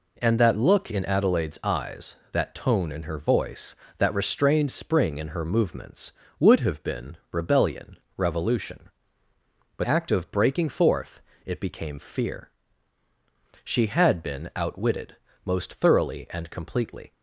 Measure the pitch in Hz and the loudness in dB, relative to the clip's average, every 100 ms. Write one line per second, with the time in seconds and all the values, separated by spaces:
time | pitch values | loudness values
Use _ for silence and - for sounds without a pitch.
0 | _ _ 117 117 117 - 131 202 - 101 | _ _ 2 6 4 4 4 2 2 -4
1 | 92 98 95 87 80 - 104 82 - - | 0 2 2 2 -2 -4 -2 -2 -4 -12
2 | - - _ - - - 139 107 85 76 | -14 -18 _ -4 -4 -4 0 0 0 -6
3 | 78 78 95 131 62 - - - - _ | -6 -4 2 2 0 -8 -14 -14 -20 _
4 | 98 98 - - 143 156 143 - - 160 | 0 2 -2 2 2 2 0 -4 0 2
5 | 92 71 78 82 80 110 98 67 50 - | 2 -2 -6 -4 0 0 0 -4 -12 -14
6 | - _ - _ 185 240 117 78 - 62 | -16 _ -20 _ 6 6 2 -2 -4 -6
7 | 64 82 _ 85 85 139 92 65 50 - | -8 -14 _ -6 2 2 2 0 -14 -20
8 | _ - 90 82 92 120 - - - _ | _ -2 0 0 0 -2 -4 -14 -18 _
9 | _ _ _ _ _ _ _ - 98 156 | _ _ _ _ _ _ _ -6 -2 -2
10 | - 101 82 101 123 143 160 - 165 73 | 0 -2 0 0 0 0 -4 2 2 2
11 | - - _ _ - - 92 - 80 71 | -4 -18 _ _ -8 -6 -6 -6 -8 -8
12 | - - 110 - - _ _ _ _ _ | -8 -4 -4 -6 -14 _ _ _ _ _
13 | _ _ _ _ _ - - - 107 120 | _ _ _ _ _ -20 -4 0 0 2
14 | 170 92 80 69 80 - 85 82 117 85 | 2 2 -4 -8 -8 -4 -4 -2 -2 -2
15 | - - _ _ - 92 - - 175 107 | -8 -18 _ _ -2 -2 -2 0 4 4
16 | 76 69 - 85 82 - 87 123 113 57 | 2 -6 -8 -8 -8 -8 -4 -4 -4 -8
17 | 50 _ | -16 _